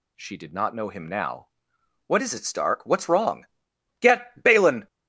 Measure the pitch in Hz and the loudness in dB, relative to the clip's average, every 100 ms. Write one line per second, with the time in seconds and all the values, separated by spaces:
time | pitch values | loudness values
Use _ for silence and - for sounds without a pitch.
0 | _ _ - 92 80 90 104 113 104 92 | _ _ -14 -14 -10 -6 -4 -4 -8 -10
1 | 80 101 76 64 _ _ _ _ _ _ | -8 -6 -6 -8 _ _ _ _ _ _
2 | _ 196 262 113 - - 78 - 113 180 | _ -2 -2 -8 -8 -4 -2 -4 -2 -2
3 | - 175 220 78 _ _ _ _ _ _ | 2 0 0 -6 _ _ _ _ _ _
4 | 240 240 - - 247 220 175 120 101 _ | 2 2 -2 -2 4 6 6 2 -10 _